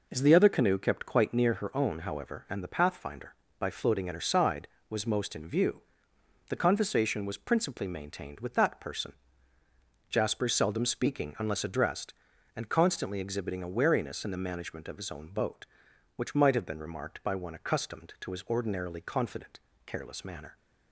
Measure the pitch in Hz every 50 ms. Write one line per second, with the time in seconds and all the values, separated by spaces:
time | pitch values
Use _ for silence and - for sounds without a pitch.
0 | _ _ - 127 135 143 156 175 196 202 202 - 123 101 95 95 - 123 98 -
1 | - - - 127 110 - - 120 123 120 113 - 104 101 - 131 143 104 78 80
2 | 87 92 80 71 69 - 76 - - - 95 101 90 - - - 175 185 - -
3 | - 76 73 67 - - _ _ _ _ _ _ 98 95 - - - 123 110 98
4 | 92 90 82 85 - - - 185 165 107 76 73 - _ _ _ _ _ 110 107
5 | 101 113 107 104 98 - - 80 76 82 107 160 139 - - - _ _ _ _
6 | _ _ _ _ _ _ _ _ _ _ 131 - - 175 202 202 214 - - 120
7 | 110 - - 110 101 101 101 - _ - 240 226 - - 120 - 104 92 87 78
8 | 73 73 - - 78 71 73 76 110 120 - - 214 - - - - 76 73 -
9 | - - - _ _ _ _ _ _ _ _ _ _ _ _ _ _ _ _ _
10 | _ _ - 113 107 107 - _ 123 120 - - 123 104 104 113 120 - - _
11 | 127 147 131 - 82 73 - - 107 107 101 - - 98 92 127 123 85 71 -
12 | - - - _ _ _ _ _ _ _ _ 113 117 - - 160 170 185 - -
13 | - 98 101 98 95 98 95 101 87 90 90 92 90 87 92 113 135 165 160 113
14 | 78 69 - - - 107 92 92 92 90 87 87 87 - - 80 80 - 80 82
15 | 101 - 76 71 76 82 98 107 113 85 - _ - _ _ _ _ _ _ _
16 | _ _ _ - 120 - - 147 143 139 120 120 92 - 78 78 78 80 82 76
17 | 71 78 _ - _ 104 98 95 90 85 82 82 _ - 156 - - - - -
18 | 85 - - _ - - 92 92 - - 117 120 117 113 98 92 90 87 85 85
19 | - - - 135 123 - - - - - - - _ _ _ _ _ - - 78
20 | 67 62 64 - - 95 90 73 76 69 - _ _ _ _ _ _ _